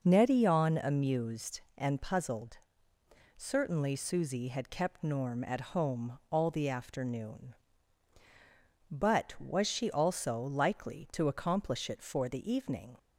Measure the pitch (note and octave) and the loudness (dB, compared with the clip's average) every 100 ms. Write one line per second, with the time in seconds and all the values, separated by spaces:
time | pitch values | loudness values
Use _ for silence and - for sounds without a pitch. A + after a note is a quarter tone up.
0 | F3+ F#3 B3 C4 G#3+ D#3+ D#3+ D#3+ C#3 C#3+ | 8 8 8 6 6 6 4 2 2 2
1 | C3+ B2+ A2+ A2+ - - _ - C#3 C#3 | 2 0 -2 -6 -10 -12 _ -4 -2 -2
2 | - F#3 D#3+ A2+ A#2 - _ _ _ _ | 0 -2 -2 -6 -8 -18 _ _ _ _
3 | _ - - - - C4+ C#4+ E3 C#3 C#3 | _ -20 -20 -16 -2 0 2 0 0 -2
4 | - F3+ D#3 B2+ B2 C3 B2+ - F3+ - | -2 0 0 -4 -4 -6 -6 -4 -4 -2
5 | D#3 C#3 C3 A#2+ - B2+ B2+ F#3 D3 B2 | -4 -2 -2 -4 -4 -6 -4 -2 0 -2
6 | A#2+ B2 _ D#3+ E3 D#3 C#3+ B2+ - - | -6 -10 _ 0 2 0 -2 -2 -6 -6
7 | B2+ A#2 A2 A2+ B2+ - _ _ _ _ | -4 -4 -8 -12 -16 -20 _ _ _ _
8 | _ - - - - - _ _ _ C#3+ | _ -20 -20 -20 -20 -20 _ _ _ 0
9 | G3+ A3 - - C3+ F3 G#3 - A3+ D3 | 2 2 0 -12 -2 0 0 0 -2 2
10 | E3 F3+ C3+ A#2 C3+ C#3 D3+ G#3 - C#3+ | 2 2 -4 -4 -2 2 2 0 -10 -12
11 | D3 - D3+ - F3 F#3+ - A#2+ - - | -10 0 0 0 0 0 0 -4 -4 -8
12 | - D3 B2+ C3 - C4 - B2+ G#2+ B2+ | -4 -2 -2 -4 -2 -4 -2 -6 -8 -20
13 | _ | _